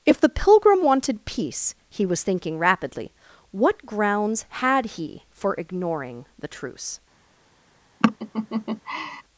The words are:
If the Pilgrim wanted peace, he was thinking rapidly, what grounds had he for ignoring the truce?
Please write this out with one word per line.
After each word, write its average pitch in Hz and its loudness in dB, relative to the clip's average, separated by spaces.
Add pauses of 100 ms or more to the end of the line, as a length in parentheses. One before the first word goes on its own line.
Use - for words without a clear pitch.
If 302 6
the 302 4
Pilgrim 403 6
wanted 269 0
peace, - -6 (140)
he - -2
was 175 -2
thinking 170 -4
rapidly, 160 -2 (380)
what 262 0
grounds 208 -2 (160)
had 262 2 (120)
he - -10 (100)
for - -4
ignoring 160 -6 (120)
the 147 -12
truce? - -12 (2250)